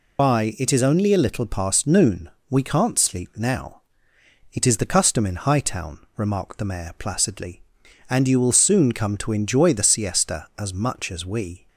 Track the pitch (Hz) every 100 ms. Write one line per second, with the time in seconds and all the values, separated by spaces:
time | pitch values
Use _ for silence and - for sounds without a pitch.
0 | _ - 139 117 110 - 131 131 131 170
1 | 202 196 120 - 110 - 95 - 139 190
2 | 143 85 82 _ _ 131 131 147 233 -
3 | - 92 87 - 117 131 - - _ _
4 | _ _ _ _ - - 131 113 - 190
5 | - - 104 87 - 143 - 92 80 73
6 | _ - 104 98 - - 101 90 82 -
7 | 107 87 - - 95 - - _ _ _
8 | - 131 131 127 123 - - 202 131 113
9 | 104 101 - 107 104 127 175 113 - -
10 | 98 - - 85 - - 104 92 120 -
11 | - 87 87 113 90 90 _